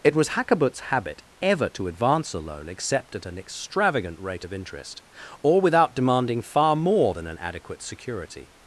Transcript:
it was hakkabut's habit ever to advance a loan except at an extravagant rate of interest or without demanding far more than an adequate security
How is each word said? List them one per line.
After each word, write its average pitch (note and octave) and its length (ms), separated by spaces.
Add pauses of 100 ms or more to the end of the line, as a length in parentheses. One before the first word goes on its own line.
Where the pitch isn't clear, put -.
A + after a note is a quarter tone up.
it D3 120
was D3+ 140
hakkabut's F3 500
habit F#2 420 (220)
ever F3 260
to F#2+ 180
advance A#2+ 460
a F#2 60
loan D#2 280
except - 480
at G2+ 120
an F2 100
extravagant A2 840
rate F#2 260
of F2+ 100
interest F2 480 (420)
or E3 160
without E3 340
demanding B2+ 480
far D3+ 360
more D#3+ 360
than E2+ 140
an D#2+ 140
adequate E2+ 420
security - 680 (140)